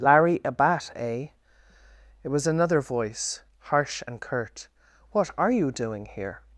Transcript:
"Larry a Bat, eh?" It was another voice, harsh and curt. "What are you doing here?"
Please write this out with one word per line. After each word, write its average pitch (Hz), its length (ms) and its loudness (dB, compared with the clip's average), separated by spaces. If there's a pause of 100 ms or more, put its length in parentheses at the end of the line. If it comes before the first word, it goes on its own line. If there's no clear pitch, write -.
"Larry 156 420 6
a 139 80 -2
Bat, 147 440 0
eh?" 120 320 -6 (960)
It 139 60 -8
was 143 180 0
another 165 340 2
voice, 117 640 -6 (160)
harsh - 480 -2
and 120 140 -14
curt. - 480 -8 (420)
"What 202 260 0
are 185 140 2
you 170 220 0
doing 110 320 -6
here?" 98 380 -10 (160)